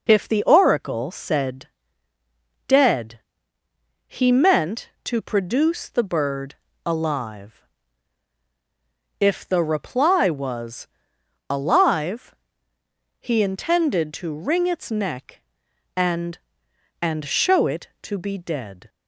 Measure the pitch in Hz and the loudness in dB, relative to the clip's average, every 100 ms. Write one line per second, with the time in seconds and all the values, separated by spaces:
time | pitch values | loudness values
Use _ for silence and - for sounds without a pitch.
0 | - 214 - 208 196 311 339 151 - 117 | 4 2 4 0 6 6 6 2 -2 -4
1 | 139 - - 151 135 131 - _ _ _ | -6 -8 -2 -2 -2 -6 -18 _ _ _
2 | _ _ _ _ _ _ - 269 262 135 | _ _ _ _ _ _ 2 4 4 2
3 | 113 - _ _ _ _ _ _ _ _ | -4 -14 _ _ _ _ _ _ _ _
4 | _ - 247 247 359 233 160 233 - _ | _ 0 2 4 4 4 0 -6 -12 _
5 | - 233 - 208 180 247 320 339 - - | -6 -6 0 -2 0 0 0 -2 -4 -4
6 | 202 165 143 135 135 - _ _ 170 160 | -2 -2 -2 -4 -8 -14 _ _ -4 -2
7 | 160 143 113 104 104 _ _ _ _ _ | -2 -2 -6 -10 -16 _ _ _ _ _
8 | _ _ _ _ _ _ _ _ _ _ | _ _ _ _ _ _ _ _ _ _
9 | _ _ 202 - - 180 156 156 - 247 | _ _ 0 0 -2 0 0 -2 -4 0
10 | 311 370 208 143 135 120 117 - - _ | 2 2 0 -2 -4 -6 -8 -12 -18 _
11 | _ _ _ _ _ 139 139 285 349 175 | _ _ _ _ _ -4 2 4 4 2
12 | 156 233 - _ _ _ _ _ _ _ | -2 -8 -12 _ _ _ _ _ _ _
13 | _ _ - 226 196 190 - 349 330 190 | _ _ -2 0 0 -2 0 0 2 0
14 | 156 - 170 147 190 349 359 349 - 214 | -2 -6 -6 -6 -2 0 0 -2 -4 -4
15 | 196 127 - - _ _ _ _ _ - | -2 -6 -12 -20 _ _ _ _ _ -2
16 | 180 170 170 170 _ _ _ _ _ _ | -2 -2 -6 -10 _ _ _ _ _ _
17 | 170 156 147 - - 370 160 151 - _ | -4 -4 -4 -4 2 2 2 -2 -10 _
18 | - 196 196 196 175 147 107 95 - _ | -8 -6 -6 -8 -4 -6 -6 -14 -20 _